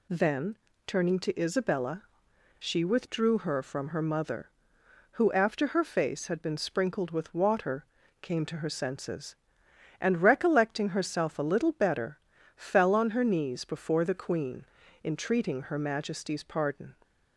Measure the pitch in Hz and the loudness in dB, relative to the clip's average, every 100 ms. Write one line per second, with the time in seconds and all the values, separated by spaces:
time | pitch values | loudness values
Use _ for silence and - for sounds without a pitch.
0 | _ 170 165 135 175 226 _ _ - 196 | _ 0 2 2 -4 -8 _ _ -4 0
1 | 175 185 208 - 165 254 226 139 123 185 | 2 0 -2 -2 0 0 0 0 -2 -6
2 | _ _ _ _ _ _ - 175 170 247 | _ _ _ _ _ _ -4 0 2 0
3 | - - 226 220 175 139 - 147 139 170 | -2 0 2 2 0 -4 -2 -6 -4 -2
4 | 156 156 156 120 - _ _ _ _ - | 0 -2 -2 -8 -10 _ _ _ _ -20
5 | _ - 226 185 202 - 285 339 311 - | _ 0 2 4 2 2 0 0 0 0
6 | 143 135 - 160 165 151 - - 185 180 | 0 -2 -6 -6 -4 -4 -4 -2 -2 -2
7 | 175 160 156 170 196 220 - 135 _ _ | -4 -4 -4 0 2 2 -2 -6 _ _
8 | _ _ - 165 151 165 156 - 131 135 | _ _ -4 -2 -2 -4 -6 -4 -4 -4
9 | - 95 - - _ _ _ _ - - | -8 -8 -10 -18 _ _ _ _ -20 -2
10 | 190 180 196 269 349 294 220 - 202 190 | 0 6 6 6 4 4 4 0 -2 0
11 | 180 - 160 - 147 202 330 - 190 135 | -2 -2 -2 -2 0 2 2 2 0 0
12 | 117 147 _ _ - _ - 202 180 214 | -4 -10 _ _ -20 _ 2 4 6 4
13 | 226 226 247 175 139 123 - 151 - 160 | 2 0 2 2 0 -6 -8 -8 0 0
14 | 170 180 - 170 135 120 - _ - _ | 2 -2 -2 -2 -2 -8 -16 _ -20 _
15 | 160 151 - 240 202 131 135 147 147 143 | -6 -6 0 0 0 -4 -4 -4 -2 -4
16 | 156 156 - 151 - 160 147 - 135 - | -4 -8 -6 -6 -4 -2 -2 -2 -14 -20
17 | _ _ _ | _ _ _